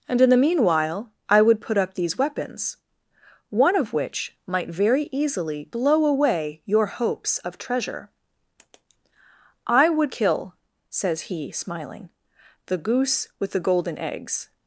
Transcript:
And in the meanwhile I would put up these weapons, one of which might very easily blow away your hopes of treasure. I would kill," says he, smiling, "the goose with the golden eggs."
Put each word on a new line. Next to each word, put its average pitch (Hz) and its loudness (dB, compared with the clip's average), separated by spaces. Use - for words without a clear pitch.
And 247 2
in 254 8
the 247 6
meanwhile 208 2
I 208 8
would 220 4
put 214 -2
up 190 -2
these 175 -2
weapons, - -6
one 277 2
of 269 0
which - -4
might 180 -4
very 214 0
easily 175 -4
blow 285 2
away 220 0
your 208 2
hopes - -4
of 180 -8
treasure. - -6
I 262 4
would 302 2
kill," 180 0
says 170 -4
he, 165 -6
smiling, 170 -10
"the 185 -2
goose 247 0
with 196 -4
the 185 0
golden 175 0
eggs." - -8